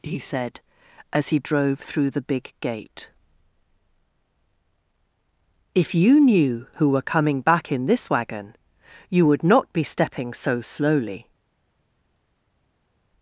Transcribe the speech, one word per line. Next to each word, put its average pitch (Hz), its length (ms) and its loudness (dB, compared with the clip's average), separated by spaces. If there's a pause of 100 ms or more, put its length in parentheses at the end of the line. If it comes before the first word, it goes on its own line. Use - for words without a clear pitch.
he 151 160 -8
said, 127 400 -8 (540)
as 151 160 -2
he 151 100 0
drove 139 420 -2
through 139 300 -2
the 131 120 -6
big - 400 -6
gate. - 480 -10 (2750)
"If 180 200 0
you 220 260 4
knew 151 560 4
who 147 140 2
were 135 240 -2
coming 151 280 0
back 165 280 2
in 127 160 -2
this 220 240 -2
wagon 110 460 -4 (560)
you 175 160 4
would 147 160 2
not 202 300 2
be 165 100 -2
stepping 139 500 -4
so 123 280 -4
slowly." 120 680 -2 (2000)